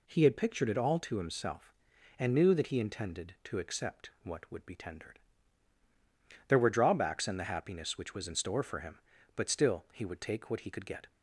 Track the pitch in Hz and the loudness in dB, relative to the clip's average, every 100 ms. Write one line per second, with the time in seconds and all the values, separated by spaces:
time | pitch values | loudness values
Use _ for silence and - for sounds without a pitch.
0 | _ - 147 - 226 - 120 113 123 165 | _ 6 6 6 -2 0 0 2 2 0
1 | - 107 82 - 98 78 - _ _ _ | 0 -4 -4 -4 -6 -6 -14 _ _ _
2 | - - 123 131 180 170 - 131 107 - | -20 -2 2 6 6 4 2 0 -2 -4
3 | 104 85 90 - - 101 - - 117 - | -6 -6 -12 -14 -6 -6 -4 -6 -6 -8
4 | - _ 95 82 - 92 - 90 87 80 | -20 _ -10 -10 -10 -14 -14 -12 -12 -12
5 | - - _ _ _ _ _ _ _ _ | -18 -20 _ _ _ _ _ _ _ _
6 | _ _ _ - _ 135 120 117 127 180 | _ _ _ -20 _ 6 6 6 4 4
7 | 85 - - 92 87 85 - 87 80 - | 0 -2 -4 -4 -4 -6 -6 -10 -8 -8
8 | 87 101 85 80 - 113 - 78 78 78 | -8 -8 -6 -4 -2 -2 -4 -8 -10 -14
9 | _ _ _ - 104 - 139 87 - - | _ _ _ -6 -4 2 2 2 -8 -8
10 | 101 90 - 110 - 113 98 - - - | -8 -6 -6 -6 -4 -8 -6 -12 -10 -12
11 | - _ | -14 _